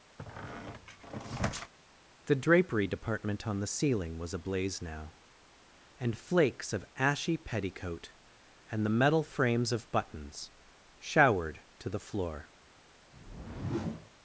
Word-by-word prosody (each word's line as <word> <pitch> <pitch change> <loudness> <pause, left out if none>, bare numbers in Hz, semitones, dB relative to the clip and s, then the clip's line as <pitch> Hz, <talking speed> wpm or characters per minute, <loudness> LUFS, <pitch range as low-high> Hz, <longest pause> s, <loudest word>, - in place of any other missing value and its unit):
The 145 - +5
drapery 145 - +5
department 105 0 -4
on 100 -2 -2
the 105 - -2
ceiling 100 - 0
was 85 +2 -7
ablaze 95 +1 -3
now, 80 -2 -10 0.9
and 115 -3 -1
flakes 175 +8 +2
of - - -2
ashy 145 +5 +2
petticoat, 95 - -6 0.6
and 110 -1 -1
the 105 +1 +2
metal 145 +6 +6
frames 120 -6 +1
of 115 - -4
buttons, 75 -1 -4 0.5
showered - - +5 0.2
to - - -6
the - - -4
floor. 85 -7 -6
110 Hz, 100 wpm, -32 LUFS, 90-135 Hz, 0.9 s, metal